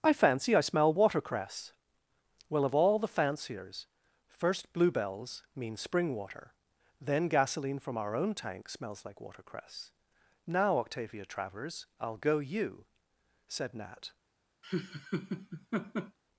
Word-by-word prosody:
"I 315 Hz, -1 st, +8 dB
fancy 205 Hz, -, +5 dB
I -, -, +9 dB
smell 150 Hz, +1 st, +5 dB
watercress" 155 Hz, -, +2 dB, 0.8 s
"Well, 150 Hz, -2 st, +3 dB
of 135 Hz, 0 st, +1 dB
all 190 Hz, +8 st, +7 dB
the 225 Hz, -1 st, -3 dB
fanciers, 145 Hz, -1 st, -2 dB, 0.4 s
first 175 Hz, +1 st, -1 dB
bluebells 125 Hz, -, +1 dB
mean 115 Hz, -4 st, -7 dB
spring 170 Hz, -, 0 dB
water, 100 Hz, -2 st, -10 dB, 0.5 s
then 145 Hz, +4 st, +2 dB
gasoline 140 Hz, -2 st, +2 dB
from 130 Hz, -4 st, -6 dB
our 105 Hz, +1 st, -3 dB
own 195 Hz, +7 st, +1 dB
tank -, -, -8 dB
smells -, -, -9 dB
like -, -, -14 dB
watercress. -, -, -13 dB, 0.5 s
Now, 185 Hz, +2 st, +4 dB
Octavia 110 Hz, -6 st, -5 dB
Travers, -, -, -7 dB
I'll 115 Hz, -1 st, -5 dB
go 150 Hz, +5 st, +3 dB
you," 180 Hz, +9 st, -4 dB, 0.6 s
said -, -, -5 dB
Nat -, -, -11 dB
150 Hz, 115 wpm, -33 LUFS, 125-175 Hz, 0.8 s, I